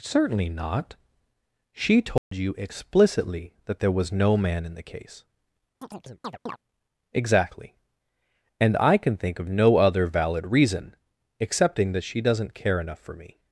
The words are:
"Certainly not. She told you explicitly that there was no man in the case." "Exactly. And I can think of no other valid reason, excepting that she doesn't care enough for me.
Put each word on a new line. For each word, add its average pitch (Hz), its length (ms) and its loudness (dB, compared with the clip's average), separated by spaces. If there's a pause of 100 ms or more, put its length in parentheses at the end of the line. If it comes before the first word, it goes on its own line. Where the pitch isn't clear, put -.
"Certainly 120 460 0
not. 82 460 -6 (760)
She - 300 2
told - 340 -4
you 95 220 -2
explicitly 90 960 0 (120)
that 104 140 -6
there 98 120 2
was 92 200 -2
no 101 240 4
man 85 300 0
in 82 80 -12
the 82 80 -16
case." - 440 -18 (1900)
"Exactly. 107 640 0 (880)
And 110 160 4
I 160 200 4
can 127 180 -2
think 90 240 -6
of 85 80 -8
no 104 300 4
other 92 300 4
valid 82 400 -2
reason, 101 500 0 (420)
excepting 107 540 0
that 90 100 -2
she - 160 -8
doesn't 113 340 -2
care 92 280 -2
enough 80 180 -10
for - 160 -16
me. 85 240 -20 (120)